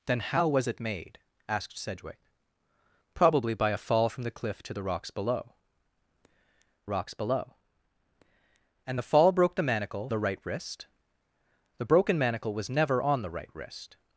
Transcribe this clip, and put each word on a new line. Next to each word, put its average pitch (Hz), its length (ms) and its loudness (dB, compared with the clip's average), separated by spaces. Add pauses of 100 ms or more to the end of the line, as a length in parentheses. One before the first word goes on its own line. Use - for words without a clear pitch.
"Then 123 140 0
how 143 260 0
was 135 200 2
it 117 120 -6
made?" 107 400 -8 (280)
asked 107 300 -4
Sedgwick. - 540 -10 (800)
"Probably 143 400 4
by 107 160 2
a 101 80 0
fall 113 320 2
from 123 140 -8
the 117 80 -4
cliff - 320 -8
to - 100 -12
the 104 80 -6
rocks 92 300 -4
below 107 420 -4 (1300)
rocks 95 280 -6
below." 117 400 -4 (1300)
"And 127 100 -4
the 123 100 -4
fall 160 260 8
broke 180 240 2
the 160 120 0
manacle 110 420 -2
the 110 80 0
right 98 260 0
wrist?" - 420 -8 (920)
"The 117 80 -6
broken 175 320 4
manacle 117 340 -2
was 104 160 -4
never 135 320 0
on 139 220 0
the 87 80 -6
right 80 240 -8
wrist." - 420 -14 (200)